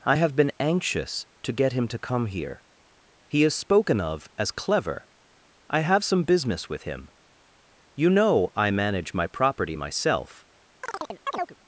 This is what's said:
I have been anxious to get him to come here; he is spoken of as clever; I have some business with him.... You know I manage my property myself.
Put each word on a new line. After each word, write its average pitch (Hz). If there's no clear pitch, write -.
I 131
have 151
been 143
anxious 151
to -
get 127
him 120
to 117
come 120
here; 85
he 147
is 151
spoken 202
of 80
as 107
clever; 120
I 156
have 190
some 185
business 139
with 73
him.... 67
You 160
know 190
I 104
manage 101
my 85
property 104
myself. 73